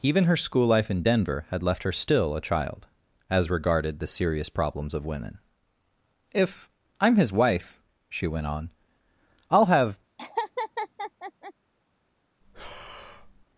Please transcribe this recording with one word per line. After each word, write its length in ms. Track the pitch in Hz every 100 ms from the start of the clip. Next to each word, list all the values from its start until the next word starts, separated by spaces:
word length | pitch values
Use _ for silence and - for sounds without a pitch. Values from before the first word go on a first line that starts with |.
Even 220 | 135 165
her 120 | 175 170
school 300 | - 131 120
life 220 | 110 107
in 140 | 92
Denver 440 | 95 117 80 71 -
had 120 | 90
left 200 | 90 90
her 100 | 95
still 420 | - - 143 80
a 60 | 78
child 460 | - 80 69 - - _ _ _ _
as 220 | 92 82
regarded 480 | 87 80 82 78 76
the 80 | 82
serious 420 | - 87 78 76
problems 440 | - 76 76 73
of 140 | 78 76
women. 320 | 73 52 - _ _ _ _ _ _ _ _ _
"If 360 | 214 185 - - _ _ _
I'm 160 | 214 220
his 160 | 123
wife," 480 | 95 123 90 - - _ _ _
she 180 | - 85
went 180 | 78
on, 240 | 76 76 82 _ _ _ _ _ _ _ _
"I'll 160 | 190
have 320 | 196 165 117 95 _ - - - 440 - 440 - 440 - 415 _ 370 _ - _ _ _ _ _ _ _ _ _ _ - - - - - - - - _ _